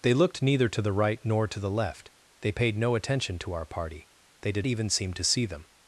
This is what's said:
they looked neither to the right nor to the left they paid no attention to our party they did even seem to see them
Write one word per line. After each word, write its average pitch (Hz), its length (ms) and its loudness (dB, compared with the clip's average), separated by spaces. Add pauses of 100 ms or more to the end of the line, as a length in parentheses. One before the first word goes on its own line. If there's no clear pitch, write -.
they 123 120 4
looked 170 280 2
neither 135 280 4
to - 120 0
the 104 120 0
right 107 300 2
nor 110 240 2
to 104 120 -8
the 98 100 -2
left 101 420 -4 (300)
they 107 100 0
paid 110 260 0
no 117 180 2
attention 117 440 -2
to 92 140 -6
our 82 120 -4
party 82 420 -8 (340)
they 104 100 -2
did 101 140 0
even 113 240 0
seem 92 240 -2
to 92 100 -6
see 120 220 2
them 78 200 -12 (220)